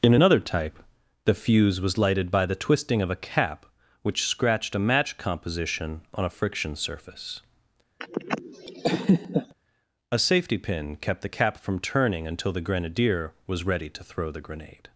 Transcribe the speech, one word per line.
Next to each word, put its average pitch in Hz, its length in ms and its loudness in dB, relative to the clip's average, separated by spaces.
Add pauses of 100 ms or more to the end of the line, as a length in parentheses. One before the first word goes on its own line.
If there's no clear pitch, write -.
In 120 120 8
another 156 260 8
type 80 400 -4 (460)
the 107 80 4
fuse 101 480 4
was 92 160 -2
lighted 95 340 2
by 95 140 2
the 92 100 -2
twisting 123 460 0
of 90 100 0
a 90 100 -4
cap 85 440 -4 (360)
which - 240 -2
scratched - 480 0
a 101 120 0
match 135 320 0
composition 82 840 -4 (120)
on 98 100 -2
a 87 60 0
friction - 480 -4
surface. - 640 -10 (2750)
A 117 80 2
safety 175 380 2
pin 76 400 -4
kept - 240 -4
the 101 80 -8
cap 107 320 0
from 95 200 -2
turning 98 480 0
until 85 260 -4
the 87 100 -4
grenadier 87 680 0 (120)
was 87 180 -4
ready 87 280 -2
to - 120 -16
throw 82 280 -6
the 76 100 -10
grenade. - 440 -14 (100)